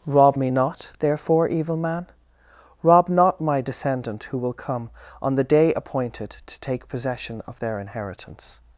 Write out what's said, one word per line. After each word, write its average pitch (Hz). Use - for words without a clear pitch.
Rob 139
me 131
not, 131
therefore, 156
evil 165
man! 165
Rob 175
not 180
my 147
descendant 123
who -
will 123
come, 117
on 135
the 135
day 151
appointed, 120
to -
take 127
possession 120
of -
their 110
inheritance. 101